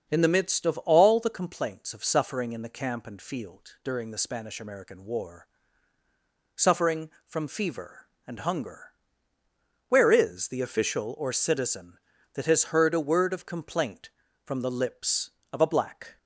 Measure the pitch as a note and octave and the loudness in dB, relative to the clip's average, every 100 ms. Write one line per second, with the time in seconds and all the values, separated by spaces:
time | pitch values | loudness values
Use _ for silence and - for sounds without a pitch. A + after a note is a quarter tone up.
0 | _ D#3 E3 F#3 F3+ - E3+ D#3+ - D#3+ | _ 2 4 2 0 -2 -2 -2 4 8
1 | G3+ A3+ A3+ A3 F3 - B2 F#2 - G#2 | 8 6 0 -6 -10 -4 -6 -6 -14 -8
2 | - D3 B2+ B2+ A#2+ A#2 A2+ - C3 A#2+ | 0 0 2 -4 -4 -6 -10 -6 -6 -6
3 | A2 G2+ - C3 G2 - - - C3+ B2 | -8 -16 -10 -8 -8 -14 -20 -10 -6 -4
4 | A2+ G#2+ - A#2+ A2 - G#2+ G2+ F#2+ F#2+ | -6 -6 -6 -6 -8 -12 -10 -12 -14 -16
5 | G2 A#2 F2+ F2 _ _ _ _ _ _ | -4 -4 -4 -14 _ _ _ _ _ _
6 | _ _ _ _ _ - F#3 F3 E3+ D#3+ | _ _ _ _ _ 0 2 2 0 -2
7 | D#3 _ _ D#3+ D3+ - G3 B2 F2 - | -8 _ _ -6 -6 -4 -6 -6 -12 -18
8 | _ _ - A2+ C3 F3+ G2+ E2+ - _ | _ _ -14 -6 -4 -4 -6 -12 -20 _
9 | _ _ _ _ _ _ _ _ _ C4 | _ _ _ _ _ _ _ _ _ 6
10 | E3 A3+ G#2+ F2+ - B2+ B2+ - G#2+ C3+ | 8 6 4 -2 -8 -4 -2 0 0 -2
11 | A2 C3+ C3+ - - C#3 B2 G2 F2 _ | -4 -4 -4 -2 0 0 0 -6 -10 _
12 | _ _ _ - D3 D#3+ - D#3+ D#3+ E3 | _ _ _ -6 2 2 4 4 4 2
13 | C#3+ E3+ F#3 F3+ - E3+ - E3+ C3 F#2+ | 2 2 2 -2 -6 -10 -4 -2 -2 -6
14 | - _ _ _ - C3 B2 B2 B2+ _ | -20 _ _ _ -6 -4 -2 -2 -2 _
15 | - - - _ _ D3 D#3 D3+ - - | -4 -4 -6 _ _ 2 4 4 0 -10
16 | - - | -20 -20